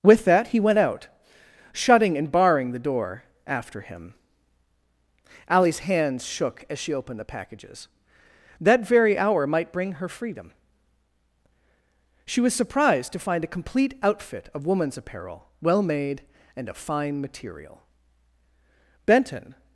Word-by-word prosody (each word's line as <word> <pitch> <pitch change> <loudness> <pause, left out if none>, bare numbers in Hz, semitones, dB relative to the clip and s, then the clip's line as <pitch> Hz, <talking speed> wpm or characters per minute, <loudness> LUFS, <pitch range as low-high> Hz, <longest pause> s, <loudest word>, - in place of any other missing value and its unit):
With 220 +3 +8
that 185 +6 +5
he 235 - +1
went 215 0 +4
out, - - 0 0.7
shutting 220 - +5
and 150 +1 -4
barring 170 -8 +4
the 125 - -8
door 130 0 -5 0.2
after - - -7
him. 85 +1 -17 1.3
Allie's 175 -2 +3
hands 155 -9 -1
shook - - -5
as - - -8
she - - -5
opened - - -8
the - - -11
packages. - - -15 0.7
That 220 +1 +4
very 225 -4 +5
hour 195 -7 +2
might 160 +3 -2
bring 185 +2 -4
her 180 +1 -9
freedom. 235 +2 -11 1.7
She 250 - -1
was 250 -1 +2
surprised 245 - +1
to 190 - -7
find 175 -2 -3
a 165 +3 -8
complete 260 +10 -2
outfit 205 +1 -3
of 150 +1 -10
woman's 170 -8 -1
apparel, - - -15
well 170 +5 +3
made 145 -6 -3 0.3
and 125 -3 -10
of - - -14
fine 145 -2 -5
material. 140 0 -14 1.2
Benton - - +2
180 Hz, 135 wpm, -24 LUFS, 145-210 Hz, 1.7 s, With